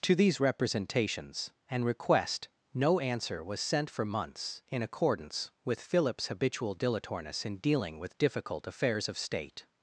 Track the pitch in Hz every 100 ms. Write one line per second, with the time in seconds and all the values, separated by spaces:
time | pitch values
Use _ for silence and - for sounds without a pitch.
0 | - 156 202 151 135 - 123 113 95 131
1 | 107 - 71 - - _ _ 127 120 117
2 | - 143 87 - - _ _ 127 143 180
3 | 131 120 - 87 85 104 - 151 151 -
4 | 107 104 85 - - - _ 131 110 -
5 | 160 101 76 - - _ - 117 - 175
6 | 139 - - 101 131 - 113 90 123 107
7 | - 95 78 - 113 98 147 147 87 78
8 | 90 _ 143 117 - 80 92 - 135 107
9 | - - - 82 73 - - _